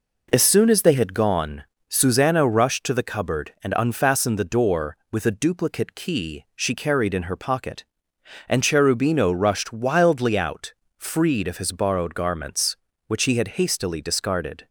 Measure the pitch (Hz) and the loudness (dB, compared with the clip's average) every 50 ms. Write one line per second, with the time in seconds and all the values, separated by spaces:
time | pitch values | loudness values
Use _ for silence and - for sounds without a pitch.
0 | _ _ _ _ _ _ - 127 - - - 196 220 226 226 196 - 175 143 131 | _ _ _ _ _ _ 0 2 2 4 4 6 6 6 4 6 4 4 4 4
1 | 110 95 92 - 110 104 95 85 78 76 73 73 - _ _ _ _ _ - - | 0 -2 0 0 2 2 2 0 -2 -4 -8 -14 -16 _ _ _ _ _ -2 2
2 | - 131 113 120 139 156 170 165 147 127 107 110 117 135 - - _ - 131 123 | 2 4 4 4 4 4 4 4 2 4 4 2 2 2 0 -4 _ -2 -2 -2
3 | 120 - - 110 95 82 82 76 69 - _ _ - 98 95 - 117 120 113 - | -2 -4 -6 -6 -4 -4 -4 -6 -6 -10 _ _ -6 -4 -2 0 0 -2 0 2
4 | 143 135 139 - - 127 110 98 101 85 113 120 123 101 90 80 76 73 - _ | 2 2 2 2 0 -2 0 -2 -2 0 0 0 2 2 0 0 -2 -6 -10 _
5 | _ _ - 110 - 117 101 - - 165 180 - 175 151 - - 147 - _ - | _ _ -8 -2 -2 -2 -2 0 -2 -2 0 0 -4 -4 -2 -4 -6 -6 _ -12
6 | - - 175 117 85 80 76 71 _ _ _ - - - 123 - - 151 147 135 | -8 -6 -4 -4 -6 -6 -10 -14 _ _ _ -6 -6 -6 -4 -4 -2 0 0 2
7 | 113 101 95 92 85 87 92 - - - 131 127 - - - - - _ _ _ | 0 0 0 -2 -4 -4 -8 -8 -4 -4 -4 -4 -4 -10 -14 -14 -20 _ _ _
8 | _ _ _ _ _ - - - - - - 131 120 - 156 143 143 139 131 117 | _ _ _ _ _ -20 -20 -20 -4 -2 -2 0 0 2 4 4 4 4 4 2
9 | 131 151 160 143 107 90 90 87 98 104 95 - - - 120 110 117 127 147 175 | 0 0 2 2 2 2 2 2 2 0 0 0 -6 -10 -8 -4 -4 0 4 4
10 | 175 170 156 127 123 120 107 98 87 76 73 - - - _ _ _ _ _ _ | 4 4 4 2 0 0 0 0 -2 -4 -6 -10 -16 -18 _ _ _ _ _ _
11 | - - - 160 165 165 139 107 92 90 87 - 95 - 92 87 107 98 98 92 | -12 -4 0 2 2 2 2 0 -2 -4 -6 -6 -8 -8 -4 -2 0 0 0 0
12 | 85 82 - - 87 87 87 78 71 67 - - - - - _ _ _ _ _ | -2 -4 -4 -4 -2 -2 -2 -4 -8 -8 -6 -4 -4 -4 -6 _ _ _ _ _
13 | _ _ 110 - - 135 123 117 113 - - - 185 170 - - - 90 82 78 | _ _ -4 -2 0 0 0 0 -2 -4 -2 -4 -2 -2 -2 -4 -4 -4 -4 -6
14 | - - - - - 104 95 90 78 71 76 - - _ | -6 -6 -6 -4 -2 -2 -2 -2 -4 -6 -10 -12 -18 _